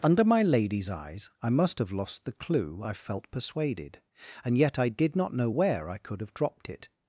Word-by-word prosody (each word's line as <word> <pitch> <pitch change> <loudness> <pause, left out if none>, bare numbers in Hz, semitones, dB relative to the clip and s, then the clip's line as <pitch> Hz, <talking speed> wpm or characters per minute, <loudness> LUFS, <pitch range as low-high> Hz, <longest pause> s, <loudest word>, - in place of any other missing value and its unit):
Under 170 +8 +7
my 225 0 +6
lady's 105 - +2
eyes 85 +2 -7
I 115 - -1
must 170 +8 +4
have 115 -6 -2
lost 100 0 -4
the - - -6
clue, 80 +7 -2
I 110 -2 -5
felt 100 -1 -8
persuaded; 130 - -3 0.5
and 120 0 +2
yet 145 -3 +4
I 125 -1 +3
did 155 +8 0
not 185 -7 0
know 120 -2 +1
where 175 - +1
I 90 - -7
could 105 0 -10
have 105 -1 -9
dropped - - -3
it. - - -13
120 Hz, 210 wpm, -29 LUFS, 100-155 Hz, 0.5 s, Under